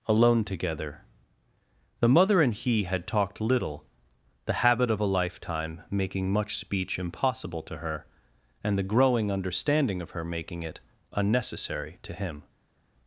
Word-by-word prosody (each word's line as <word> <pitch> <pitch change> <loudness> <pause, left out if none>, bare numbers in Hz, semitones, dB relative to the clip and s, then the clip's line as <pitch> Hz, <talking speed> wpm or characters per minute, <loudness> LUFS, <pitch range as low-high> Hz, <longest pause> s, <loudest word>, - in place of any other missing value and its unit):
Alone 115 +1 +6
together, 80 -6 -5 0.9
the 120 - +5
mother 185 - +7
and 125 -8 +3
he 110 -2 +1
had 90 -1 -2
talked 100 0 -1
little, 110 - 0 0.6
the - - -1
habit 120 0 +5
of 110 -2 +1
a 105 - 0
lifetime 85 -4 -2
making 95 -1 -1
much 105 +1 +1
speech 95 -2 -2
impossible 90 0 -2
to - - -9
her 80 -2 -5 0.6
and 105 -1 +1
the 100 - +1
growing 115 +1 +3
understanding 95 - +1
of 85 - -10
her 85 - -5
making 85 0 -5
it 80 -1 -8 0.3
unnecessary 105 +4 -1
to - - -8
him. 85 -8 -6
100 Hz, 140 wpm, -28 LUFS, 85-115 Hz, 0.9 s, mother